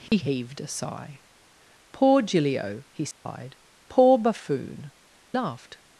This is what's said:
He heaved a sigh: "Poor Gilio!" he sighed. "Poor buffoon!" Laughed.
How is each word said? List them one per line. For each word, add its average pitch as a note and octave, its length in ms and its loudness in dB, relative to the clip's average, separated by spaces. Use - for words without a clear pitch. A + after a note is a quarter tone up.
He A3+ 140 0
heaved B2+ 420 -4
a - 60 -10
sigh: - 540 -10
"Poor C4+ 320 4
Gilio!" C3 680 -2
he - 140 -6
sighed. - 500 -12
"Poor B3+ 300 6
buffoon!" D#3+ 760 -4
Laughed. F#3+ 480 -8